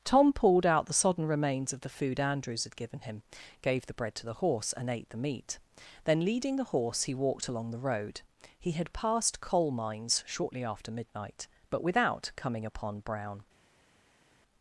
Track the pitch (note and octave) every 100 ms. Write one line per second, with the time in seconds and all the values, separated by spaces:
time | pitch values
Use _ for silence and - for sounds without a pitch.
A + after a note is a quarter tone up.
0 | - C4 C#4+ - G#3 F3+ F3 D#3 - D#3
1 | F#3+ F3+ D#3 D3 D3 C3 C3+ C3 C#3 -
2 | C#3 B2+ C#3 C#3+ C3 A2+ - - A#2 A2+
3 | B2 G#2+ _ - - - C3+ C3 - -
4 | A2+ - A#2 A2 F3+ A#2 - - B2 A#2+
5 | - A2+ C#3+ B2 - - _ - - -
6 | - D#3+ F3 A#3+ C#4 C4+ B3+ C#3+ A#2 -
7 | - C3 C3+ B2+ - A#2+ A#2 A#2 C3+ A2
8 | G#2 - - _ - _ F3 D#3+ E3 -
9 | A3 A#3 - - - F3+ D#3 B2 A2 G#2+
10 | A#2 - - - E3+ B2+ A#2+ G#2 - A2+
11 | A2+ G#2 G2+ - - _ _ C#3 E3 A#3+
12 | G#3+ G#2+ - - C3 A2+ A2 - G#2+ G#2
13 | A2 G#2+ G#2 G2+ - _ _ _ _ _
14 | _ _ _ _ _ _